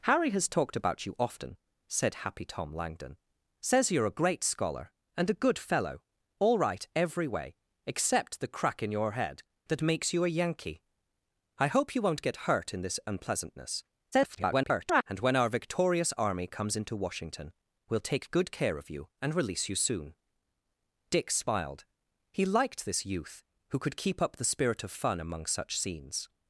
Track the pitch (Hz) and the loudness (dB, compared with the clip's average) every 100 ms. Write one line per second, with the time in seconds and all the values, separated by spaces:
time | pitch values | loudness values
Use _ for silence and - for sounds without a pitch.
0 | - 302 320 196 - - 139 - 92 - | 4 4 4 2 2 2 2 0 0 -2
1 | 101 - 120 - 64 - _ _ _ - | -6 -2 -2 -2 -12 -12 _ _ _ 0
2 | 113 - - - - - 76 78 82 82 | 0 0 -8 -8 -10 -6 -6 -4 -6 -6
3 | 67 71 _ _ _ _ - 254 254 156 | -12 -14 _ _ _ _ 2 4 4 2
4 | 107 - 175 170 - - 92 65 - _ | 2 2 0 2 -2 0 -2 -2 -10 _
5 | _ - 185 208 262 - - 160 87 67 | _ -2 0 4 2 2 0 0 0 -6
6 | _ _ _ _ 208 233 123 95 - 156 | _ _ _ _ 4 4 2 0 -4 0
7 | 175 175 156 92 67 _ _ _ - - | 0 0 -2 -2 -6 _ _ _ -6 0
8 | - 240 - - 127 - 147 - 107 104 | 2 2 0 -8 -8 0 0 0 -2 0
9 | 107 110 92 69 _ _ - 156 156 160 | 0 0 -4 -6 _ _ -4 0 2 2
10 | - 175 175 165 175 156 - 78 _ _ | 0 0 0 0 -2 -4 -10 -12 _ _
11 | _ _ _ _ _ - 143 262 285 254 | _ _ _ _ _ 0 2 4 2 0
12 | 202 151 131 - - 120 - 95 90 - | 2 2 -2 -2 2 2 2 -4 -4 -4
13 | - 98 - 104 80 - 62 - _ _ | -4 -6 -2 -4 -4 -12 -8 -8 _ _
14 | _ 262 277 - 92 135 139 101 - 311 | _ 2 2 0 2 2 2 0 2 2
15 | - 95 127 131 117 117 - - 180 170 | 2 0 4 4 2 0 -2 2 2 2
16 | 170 - 107 90 90 - 107 107 107 110 | 0 0 0 0 -4 -4 -2 -2 -4 -4
17 | 90 - 80 - 76 _ _ _ _ 113 | -4 -4 -10 -10 -12 _ _ _ _ -2
18 | - 139 - 170 180 - 123 76 - 73 | 0 -2 0 0 0 0 0 0 -6 -10
19 | - _ 139 165 117 85 - 95 - 101 | -10 _ -2 0 0 -2 -2 -2 0 -2
20 | 76 - _ _ _ _ _ _ _ _ | -4 -16 _ _ _ _ _ _ _ _
21 | _ 175 - - - 104 73 69 - _ | _ 0 2 -2 0 0 -2 -8 -16 _
22 | _ _ _ - 190 214 269 - - - | _ _ _ 0 4 4 2 -2 -4 -4
23 | 98 92 76 - _ _ _ 135 151 - | -2 -4 -6 -16 _ _ _ -4 -2 -2
24 | 202 180 175 - 117 - 127 110 101 - | -2 0 -2 0 -4 2 2 2 -6 -2
25 | 127 92 82 82 80 - - - 98 80 | 0 0 -4 -6 -4 -4 -4 -4 -4 -6
26 | 67 - - _ | -8 -8 -10 _